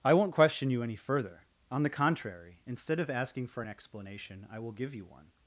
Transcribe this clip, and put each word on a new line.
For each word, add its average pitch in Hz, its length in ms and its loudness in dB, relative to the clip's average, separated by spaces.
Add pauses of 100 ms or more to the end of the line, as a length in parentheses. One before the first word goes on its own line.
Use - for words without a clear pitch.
I 143 120 8
won't 190 180 4
question 147 380 6
you 123 120 2
any 117 140 -4
further. 107 460 -2 (280)
On 143 140 0
the 143 60 2
contrary, 98 760 -2
instead 135 360 -4
of 131 80 -4
asking 127 380 -4
for 120 140 -8
an 113 60 -6
explanation 98 840 -14
I 110 120 -12
will 113 120 -10
give 127 220 -8
you 104 100 -12
one. 78 280 -20 (140)